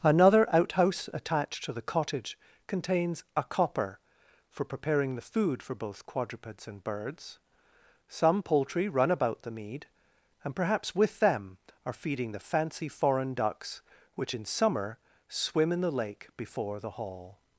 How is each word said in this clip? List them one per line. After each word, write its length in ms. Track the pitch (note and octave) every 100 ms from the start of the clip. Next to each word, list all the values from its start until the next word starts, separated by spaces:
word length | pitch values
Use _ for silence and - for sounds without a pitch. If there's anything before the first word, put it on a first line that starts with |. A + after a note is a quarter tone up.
Another 440 | D#3+ D#3 F#3 A3 A3
outhouse 580 | E3 F3 - F3+ - -
attached 500 | - - D3 D3 -
to 80 | -
the 80 | A#2
cottage 560 | - E3+ D3 C3+ - - _ _
contains 580 | - F#3+ F3+ F3+ F3 E3 - -
a 60 |
copper 560 | - - F3 - G2 F#2 _ _ _ _ _
for 140 | -
preparing 500 | C#3 C3 D#3 D3 C3+
the 60 | B2
food 400 | - A3 G3 B2
for 140 | -
both 320 | B2 G#2+ G2 -
quadrupeds 600 | C3+ A#2+ A#2 A#2 G#2 -
and 160 | G2+
birds. 540 | A2+ G#2 A2 D#3+ - - _ _ _ _ _ _ _
Some 320 | - E3 G3
poultry 480 | - D3+ C3+ E3+ G3+
run 220 | C3+ C#3
about 320 | E3+ A#2+ A2+
the 80 | A#2+
mead, 340 | A2 G#2 C#3 - _ _ _ _ _
and 120 | D#3+
perhaps 400 | C#3 F3 G#3+ -
with 240 | F3+ G#3+ -
them 380 | G#3 A#2+ F#2+ F#2 - _
are 80 | -
feeding 380 | - D#3 C3 A#2
the 80 | G2+
fancy 500 | - D#3 D#3+ - D3+
foreign 440 | - D3 C3 C3
ducks 480 | B2+ G#2+ - - - _ - _
which 180 | - C3
in 140 | A#2 G#2
summer 520 | - A3 B2+ G2+ A#2 _ _ _
swim 440 | - - D#3+ D#3+
in 100 | F3
the 100 | F3+
lake 360 | C3 G#2+ G#2 - -
before 420 | A2+ - G#2 G#2
the 120 | G#2+
hall. 480 | - G#2 F#2 F#2 G2 _